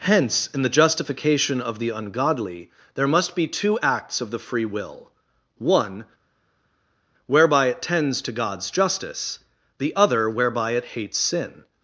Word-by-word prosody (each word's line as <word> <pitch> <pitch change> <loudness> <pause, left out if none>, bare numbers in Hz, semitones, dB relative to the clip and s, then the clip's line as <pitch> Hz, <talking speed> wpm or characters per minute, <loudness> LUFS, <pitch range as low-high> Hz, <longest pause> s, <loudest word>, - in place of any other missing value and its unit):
Hence 185 - +3
in 135 -2 -2
the 130 - +2
justification 150 -2 +2
of 115 -3 -6
the 115 +1 -3
ungodly 110 - -3 0.3
there 135 - +1
must 175 +5 +2
be 170 -3 0
two 210 +5 0
acts - - 0
of 120 -4 -7
the 115 - -5
free 115 -2 -3
will 105 -1 -9 0.5
one, 105 +2 +1 1.2
whereby 145 -1 +6
it 125 - -3
tends 150 -6 0
to 125 - -6
God's 100 -5 -4
justice; 195 - -1 0.4
the - - -3
other 195 - +4
whereby 120 0 0
it 120 0 -3
hates 110 -4 -4
sin. - - -2
125 Hz, 145 wpm, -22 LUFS, 115-160 Hz, 1.2 s, whereby